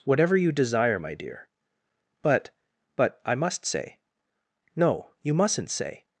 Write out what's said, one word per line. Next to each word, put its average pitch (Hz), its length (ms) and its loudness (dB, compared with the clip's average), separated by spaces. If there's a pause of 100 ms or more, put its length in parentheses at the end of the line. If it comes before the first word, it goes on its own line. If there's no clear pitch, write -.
"Whatever 160 320 2
you 175 160 2
desire, 120 460 2
my 80 160 -8
dear. - 340 -12 (760)
But 143 260 2 (460)
But, - 280 0
I 120 120 -2
must 165 320 -6
say" - 320 -6 (760)
"No, 160 360 0 (100)
you 147 140 0
mustn't 165 340 0
say! - 360 -8 (160)